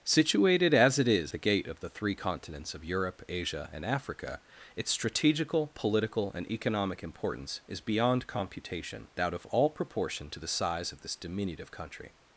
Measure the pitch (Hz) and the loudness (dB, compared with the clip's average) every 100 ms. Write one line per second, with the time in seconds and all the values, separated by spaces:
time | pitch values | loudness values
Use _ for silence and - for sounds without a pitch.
0 | - - 151 208 190 180 175 139 127 135 | 4 4 6 6 6 6 6 8 8 6
1 | 120 101 76 - 104 101 82 80 - - | 4 4 2 0 2 2 0 -8 -10 -4
2 | 104 95 98 85 - 73 73 80 80 92 | -2 0 -2 -4 -6 -10 -10 -10 -4 -2
3 | 92 - - 90 85 85 76 78 90 139 | -2 -6 -8 -4 -4 -6 -8 -8 -4 -4
4 | - - 65 - - - - - - - | -4 -10 -8 -10 -14 -20 -14 -6 -2 0
5 | 151 - 151 156 156 165 151 - 110 107 | 0 2 2 2 0 0 -2 -2 2 2
6 | 107 117 101 87 - 113 123 107 98 90 | 2 -2 -2 -4 -6 -2 0 0 -2 -4
7 | 85 - 98 62 69 - - 95 - 107 | -10 -6 -6 -4 -8 -10 -10 -8 -2 2
8 | 123 127 - 117 95 - - 87 - 110 | 2 2 -2 -6 -6 -8 -8 -8 -8 -12
9 | 107 - 90 87 - 110 147 - 165 - | -10 -2 -2 -2 0 2 2 0 -6 -2
10 | 85 - 76 - - - 92 85 87 - | -4 -4 -10 -10 -6 -2 -2 -2 -6 -8
11 | - - 87 95 98 78 80 - 80 - | -10 -8 -6 -4 -4 -6 -12 -12 -12 -12
12 | - _ _ | -16 _ _